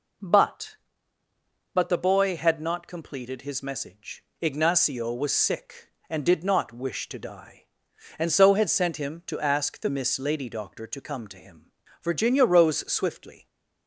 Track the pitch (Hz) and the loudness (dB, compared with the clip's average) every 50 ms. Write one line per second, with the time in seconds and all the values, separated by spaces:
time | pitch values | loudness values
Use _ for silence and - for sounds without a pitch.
0 | _ _ _ _ 196 170 185 202 165 - - _ - - - _ _ _ _ _ | _ _ _ _ 0 4 4 4 4 4 -2 _ -16 -16 -16 _ _ _ _ _
1 | _ _ _ _ _ _ _ _ _ _ _ _ _ _ _ 180 180 175 185 - | _ _ _ _ _ _ _ _ _ _ _ _ _ _ _ -2 2 2 0 2
2 | 175 185 190 196 196 196 180 147 160 170 156 147 156 165 170 170 - - - 170 | 2 2 4 4 2 0 -2 2 2 2 2 2 -2 -4 -4 -4 -6 -12 -12 -12
3 | 151 - 151 131 123 113 131 123 113 143 139 - - 139 135 - - 92 92 _ | -10 -8 -8 -8 -6 -6 -8 -6 -6 -8 -8 -6 -6 -6 -8 -8 -10 -12 -14 _
4 | - - - - _ _ _ _ - 156 131 147 156 165 180 170 - - 135 120 | -16 -16 -16 -16 _ _ _ _ -4 -4 -2 2 0 2 4 2 0 0 -2 -4
5 | 117 117 120 123 143 139 - - - - 180 - _ - - - - _ _ _ | -4 -4 -2 -2 -2 -2 0 0 0 0 -2 -4 _ -20 -20 -20 -20 _ _ _
6 | _ _ 165 151 135 175 180 151 165 196 196 170 123 - 120 120 127 131 - - | _ _ -6 -2 2 2 2 2 2 2 2 2 0 -2 -8 -6 -6 -6 -6 -6
7 | - _ - 113 101 113 104 92 87 - - - _ _ _ _ _ _ _ _ | -10 _ -10 -10 -10 -10 -12 -14 -18 -20 -20 -20 _ _ _ _ _ _ _ _
8 | - - - - 165 170 - - 196 196 196 202 220 - - - 180 175 160 - | -20 -20 -6 -4 -2 -2 6 6 8 8 8 4 2 0 0 0 0 -2 -2 -4
9 | 143 139 156 170 _ - 160 - 151 143 143 147 143 - - - - 147 139 139 | -6 -6 -8 -10 _ -8 -6 -2 0 0 0 0 0 -4 -6 -4 -4 -2 -2 -2
10 | 127 - - - 131 143 156 139 135 117 110 110 104 92 _ - 110 107 - 139 | -2 -2 -4 -2 -2 -4 -4 -4 -6 -8 -8 -8 -10 -10 _ -12 -12 -10 -10 -14
11 | - - 147 127 113 101 - 92 85 - 85 80 - _ _ _ _ - - _ | -8 -8 -8 -8 -8 -12 -14 -18 -18 -20 -20 -20 -20 _ _ _ _ -20 -20 _
12 | _ 170 165 - 214 240 254 277 262 190 175 175 170 160 147 - - - - - | _ -4 -2 0 0 2 4 4 4 6 8 6 6 6 2 -2 -4 -4 -4 -2
13 | 196 175 - - - - - - _ _ _ _ _ _ _ _ _ | -2 -4 -4 -8 -20 -20 -20 -20 _ _ _ _ _ _ _ _ _